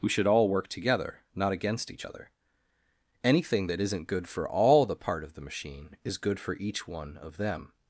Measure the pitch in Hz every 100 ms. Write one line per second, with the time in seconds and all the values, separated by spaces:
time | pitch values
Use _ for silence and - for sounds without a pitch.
0 | 110 - 101 110 104 95 - - 107 117
1 | 73 - _ 95 98 92 101 131 - -
2 | - - - _ _ _ _ _ _ _
3 | _ _ 123 151 - 107 90 87 101 95
4 | - 95 87 - 80 90 117 147 117 85
5 | - 82 76 - 71 - 73 69 71 -
6 | - 98 101 98 - 90 101 - - 82
7 | 73 80 80 78 104 78 65 _